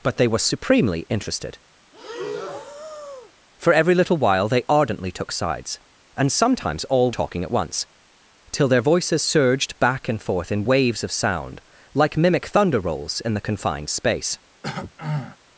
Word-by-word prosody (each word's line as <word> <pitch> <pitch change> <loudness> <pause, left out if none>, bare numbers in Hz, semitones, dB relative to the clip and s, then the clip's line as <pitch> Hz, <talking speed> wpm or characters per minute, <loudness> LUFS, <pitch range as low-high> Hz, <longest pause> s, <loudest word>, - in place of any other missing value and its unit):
But 130 -3 -1
they 125 - +4
were 115 -1 0
supremely 260 +1 +2
interested, - - -5 2.0
for 170 - +4
every 160 +4 +5
little 180 0 +3
while 100 -6 +2
they 125 0 +2
ardently 150 -11 +2
took - - -8
sides, - - -4 0.4
and 135 0 +2
sometimes 235 - +1
all 125 -2 +3
talking 90 -5 -4
at - - -7
once, - - -2 0.6
till 145 -3 +2
their 130 -1 +5
voices 165 +1 +2
surged 135 -3 +2
back 130 +1 +1
and 110 -4 -2
forth 90 +1 -4
in 105 0 -2
waves 125 -2 +2
of - - -5
sound - - -2 0.3
like 150 +2 +2
mimic 165 -3 +3
thunder 200 -3 +3
rolls - - -4
in 115 -1 -3
the 105 - -3
confined 80 -9 -4
space. - - -1
130 Hz, 145 wpm, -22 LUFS, 110-160 Hz, 2.0 s, every